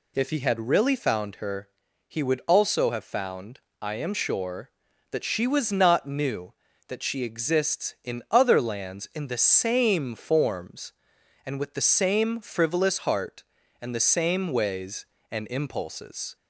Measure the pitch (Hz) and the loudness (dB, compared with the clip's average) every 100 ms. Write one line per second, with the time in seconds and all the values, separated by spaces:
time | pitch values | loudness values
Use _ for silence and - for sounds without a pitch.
0 | _ - 135 156 127 113 113 165 262 262 | _ -4 -2 0 0 0 2 4 4 2
1 | 139 110 104 - 104 98 98 _ _ _ | 0 0 -2 -6 -4 -4 -8 _ _ _
2 | _ 156 131 127 - 190 208 - 127 117 | _ -4 0 0 4 4 4 2 2 0
3 | - 107 95 92 101 131 _ _ 104 110 | -4 -6 -4 -8 -10 -16 _ _ -6 -4
4 | 160 208 - 107 92 90 127 _ _ _ | -4 -4 -2 -2 -2 -6 -12 _ _ _
5 | _ 127 - - 247 285 226 196 185 170 | _ -6 -4 -2 0 0 0 4 6 4
6 | 143 139 147 101 90 _ _ _ _ 127 | 0 -2 0 -2 -8 _ _ _ _ -8
7 | - 139 120 113 127 160 147 - - - | -6 -4 -4 -4 0 0 0 -6 -8 -10
8 | - 120 - 233 247 175 117 101 92 95 | -8 -8 2 4 6 4 2 -4 -6 -10
9 | - 156 139 120 - - 226 247 233 185 | -10 -8 -6 0 2 2 2 2 2 2
10 | 131 110 - 160 127 92 90 - - _ | 0 -6 2 4 4 0 -8 -16 -18 _
11 | _ _ _ _ - 139 139 - - - | _ _ _ _ -8 -6 -4 -2 0 2
12 | 185 208 226 233 - - 160 175 190 - | 2 2 0 -2 -6 0 2 4 2 0
13 | - 104 92 - _ _ _ _ 123 120 | 0 0 -2 -10 _ _ _ _ -6 0
14 | - 175 165 185 185 123 104 95 95 110 | 0 2 2 0 0 0 0 -2 -6 -10
15 | - _ _ 110 107 127 147 113 82 - | -16 _ _ -8 -4 -4 -2 -4 -6 -8
16 | - - - - | -12 -10 -12 -12